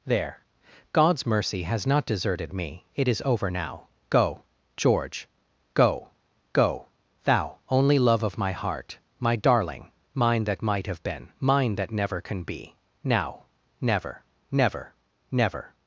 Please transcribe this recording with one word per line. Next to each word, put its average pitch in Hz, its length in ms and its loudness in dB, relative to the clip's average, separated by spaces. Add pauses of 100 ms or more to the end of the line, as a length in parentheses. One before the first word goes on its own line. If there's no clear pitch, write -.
There; 95 380 -2 (500)
God's 156 320 2
mercy 104 380 0
has 101 240 -2
not 139 180 0
deserted 90 480 -2
me. 85 320 -6 (100)
It 135 120 0
is 117 180 0
over 110 260 0
now. 90 380 -6 (220)
Go, 95 340 2 (340)
George 87 500 0 (480)
go 101 340 2 (440)
go; 95 340 0 (360)
thou, 113 340 0 (120)
only 139 300 4
love 117 240 4
of 104 140 -4
my 98 140 -2
heart; 87 460 -8 (220)
my 120 160 0
darling; 101 560 0 (220)
mine 117 320 2
that 101 160 -2
might 101 260 -2
have 90 160 -8
been; 69 260 -8 (100)
mine 131 360 2
that 92 160 -4
never 101 300 -2
can 95 220 -6
be 85 320 -10 (280)
now 101 400 0 (360)
never 101 440 -2 (260)
never 110 440 -2 (360)
never. 110 460 -2 (100)